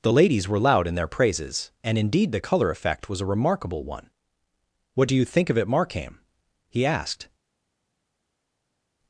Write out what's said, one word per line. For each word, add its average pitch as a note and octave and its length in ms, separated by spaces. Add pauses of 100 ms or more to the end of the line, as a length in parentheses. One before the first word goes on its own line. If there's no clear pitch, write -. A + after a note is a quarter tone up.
The A2+ 100
ladies B2+ 360
were G2+ 140
loud A2 260
in E2+ 80
their E2+ 140
praises, E2+ 600 (120)
and A2+ 140
indeed B2+ 340
the G#2 80
colour A#2+ 320
effect - 400
was F#2+ 100
a G2 60
remarkable G2+ 580
one. - 280 (800)
"What C3 160
do C3+ 60
you B2+ 100
think E3+ 240
of B2 80
it, G#2 100
Markham?" A#2 540 (480)
he A#2+ 160
asked. C#3 440 (1800)